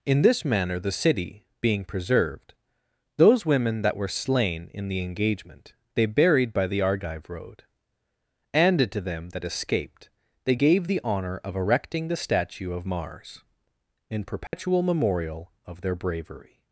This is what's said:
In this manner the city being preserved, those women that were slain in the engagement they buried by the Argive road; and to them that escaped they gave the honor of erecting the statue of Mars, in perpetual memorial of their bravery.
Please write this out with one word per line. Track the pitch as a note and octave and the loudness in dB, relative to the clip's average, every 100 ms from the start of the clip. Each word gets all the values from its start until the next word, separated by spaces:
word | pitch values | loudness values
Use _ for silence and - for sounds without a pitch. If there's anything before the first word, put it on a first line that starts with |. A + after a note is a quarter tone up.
In | - C#3 | 2 4
this | G3+ B3 | 4 4
manner | D3 G#2 F2+ F2+ | 0 0 0 -2
the | G2 | -4
city | - E3 C#3 F2 F2+ _ _ | 0 0 0 -4 -10 _ _
being | A#2 G2+ | 0 0
preserved, | F#2 F#2+ F#2 B2 D#2+ C2+ - _ _ _ _ _ _ - | -4 -6 0 2 2 -4 -18 _ _ _ _ _ _ 6
those | F3 B3 | 6 6
women | D#3+ C#3 A#2 A2+ | 2 2 2 0
that | G2+ | -2
were | - G2 | 0 -4
slain | - - C3 G2+ E2 F2 | -4 0 2 2 -2 -8
in | G2+ G2 | -8 -4
the | F#2+ | -4
engagement | F2+ F2+ G#2+ G#2 - C#2+ - _ _ | -4 0 0 0 -6 -20 -20 _ _
they | - A2 | -2 0
buried | A2 F3 C#3 B2 | 4 4 4 2
by | G#2 | 0
the | F#2+ G2 | 0 0
Argive | F#2+ G2+ F2+ D#2+ - | 0 0 -4 -8 -10
road; | E2+ - - _ _ _ _ _ _ _ _ _ | -14 -14 -20 _ _ _ _ _ _ _ _ _
and | D3+ F3 F3 A#2 | 4 4 4 2
to | A2 | 0
them | F2+ E2 F2 | -4 -6 -6
that | F#2 | -6
escaped | E2+ - - G#2+ E2+ _ - _ _ _ | -6 -6 -2 -2 -2 _ -20 _ _ _
they | - | -2
gave | B2 C#3+ F#3 F3 | 2 4 4 2
the | F#3+ | -2
honor | A#2 G2 F#2 F#2 | 0 -2 -2 -6
of | G2 F#2+ | -6 -2
erecting | F#2 B2+ - E3 D#3+ | 2 2 0 -6 -4
the | E3+ | -6
statue | - G2 F2+ - F2+ | 0 0 0 -6 -6
of | F2 F2+ | -4 -4
Mars, | F2+ D#2+ - - - _ _ _ _ _ _ _ | -4 -6 -12 -18 -20 _ _ _ _ _ _ _
in | G#2+ | -8
perpetual | G2+ G2+ - - - F3+ | -4 -8 -6 -8 0 0
memorial | F3+ E3+ A2+ F2+ D#2+ D#2+ E2 _ - | 2 2 2 0 -2 -6 -12 _ -16
of | F2 | -6
their | F#2 F2 | -4 -2
bravery. | F#2 E2+ D#2+ D#2 - _ _ | -2 -4 -8 -14 -18 _ _